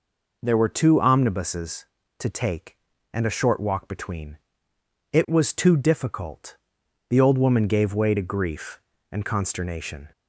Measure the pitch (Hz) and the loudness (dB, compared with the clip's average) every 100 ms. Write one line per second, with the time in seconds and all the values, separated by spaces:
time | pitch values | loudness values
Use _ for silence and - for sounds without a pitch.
0 | _ _ _ _ 117 113 110 - 160 156 | _ _ _ _ 0 2 2 2 4 6
1 | 120 131 123 92 85 87 82 - _ _ | 4 4 2 0 -6 -6 -8 -12 _ _
2 | _ _ 113 - 113 82 - _ _ _ | _ _ -8 -4 -4 -6 -10 _ _ _
3 | _ - 113 - 127 110 104 95 _ 95 | _ -4 -4 0 0 0 -2 -4 _ -12
4 | - 85 76 73 _ _ _ _ _ _ | -8 -10 -10 -16 _ _ _ _ _ _
5 | _ 151 - 165 147 - 180 160 156 160 | _ 0 2 0 0 2 4 4 2 0
6 | 123 - 82 - - _ _ _ _ _ | -4 -6 -10 -12 -20 _ _ _ _ _
7 | _ 123 135 131 131 120 104 104 104 101 | _ 4 4 4 2 2 2 2 0 0
8 | 107 104 92 98 90 76 - - _ _ | 0 0 -2 -4 -4 -6 -14 -18 _ _
9 | _ 104 - 104 95 - 90 85 - 76 | _ -8 -4 -4 -4 -6 -6 -8 -10 -14
10 | 76 _ | -16 _